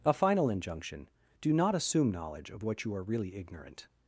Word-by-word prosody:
A 150 - +6
final 190 -2 +4
injunction: 85 -5 -6 0.3
do 155 - +2
not 185 +6 +4
assume 150 - +3
knowledge 80 -4 -9
of 110 -2 -14
what 110 0 -3
you 105 -2 -4
are 95 - -5
really 105 -2 -3
ignorant. 85 -8 -14
110 Hz, 190 wpm, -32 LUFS, -, 0.3 s, A